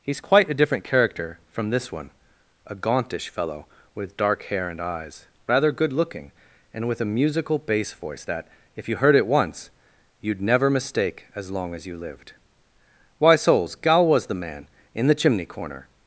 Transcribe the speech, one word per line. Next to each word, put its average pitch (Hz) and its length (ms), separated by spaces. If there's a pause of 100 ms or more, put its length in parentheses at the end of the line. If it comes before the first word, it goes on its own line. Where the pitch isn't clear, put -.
He's - 160
quite 196 320
a 147 40
different 131 300
character 101 560 (120)
from 107 180
this 123 220
one; 73 180 (560)
a - 80
gauntish 110 540
fellow, 78 400 (260)
with 95 220
dark 104 280
hair 92 260
and 82 100
eyes, 82 460 (200)
rather 139 260
good 151 200
looking, 131 400 (400)
and 113 160
with 120 140
a 110 40
musical 147 520
bass 107 340
voice 76 320
that, 82 240 (280)
if - 120
you 110 100
heard 143 180
it 110 100
once, 113 460 (480)
you'd 104 200
never 123 300
mistake 117 640
as 95 160
long 92 240
as 85 140
you 87 100
lived." 82 360 (840)
"Why, 160 180
souls, 113 380
'gal 165 320
was 147 220
the 101 80
man 78 320 (260)
in 120 140
the 151 80
chimney 110 300
corner!" 73 420 (180)